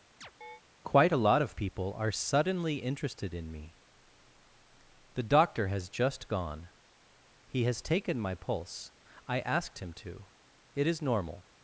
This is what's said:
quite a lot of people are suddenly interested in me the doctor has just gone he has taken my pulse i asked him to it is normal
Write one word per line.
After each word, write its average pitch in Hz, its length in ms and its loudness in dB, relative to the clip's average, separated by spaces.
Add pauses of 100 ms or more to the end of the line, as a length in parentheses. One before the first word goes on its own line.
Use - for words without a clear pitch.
(840)
quite 151 260 6
a 165 60 2
lot 117 240 6
of 127 160 -4
people 98 420 -4
are 110 140 0
suddenly 160 680 0
interested 120 580 -4
in 80 160 -6
me 78 240 -12 (1400)
the 127 80 -2
doctor 120 460 4
has 95 200 -2
just - 400 0
gone 85 420 -2 (800)
he 123 180 0
has 120 180 0
taken 170 360 0
my 98 160 -2
pulse - 560 -6 (380)
i 127 120 0
asked 147 400 -4
him 87 140 -8
to 92 300 -12 (500)
it 143 140 2
is 165 140 -2
normal 98 420 0 (200)